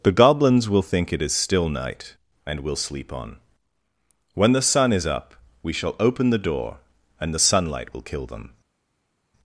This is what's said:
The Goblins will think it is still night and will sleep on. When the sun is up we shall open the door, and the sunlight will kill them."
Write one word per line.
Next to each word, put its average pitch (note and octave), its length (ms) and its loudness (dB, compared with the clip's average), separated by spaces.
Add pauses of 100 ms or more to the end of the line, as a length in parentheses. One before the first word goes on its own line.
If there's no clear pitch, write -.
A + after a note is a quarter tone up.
The G2+ 80 4
Goblins B2 560 6
will G2+ 140 2
think F2+ 320 -2
it D2 80 -4
is D2+ 100 -4
still F2 380 0
night B1+ 460 -8 (320)
and D2 140 -8
will C#2+ 160 -6
sleep C#2 360 -10
on. A1+ 240 -12 (960)
When G#2+ 180 4
the C3 100 2
sun C3 300 2
is F2 120 0
up C2+ 300 -4 (260)
we E2 120 -4
shall - 260 -4
open B2 320 2
the A2+ 80 2
door, C#2+ 400 -4 (400)
and D#2+ 160 -6
the D#2+ 60 -2
sunlight D#2+ 560 0
will B1+ 80 -12
kill C2+ 260 -10
them." A1 280 -16 (920)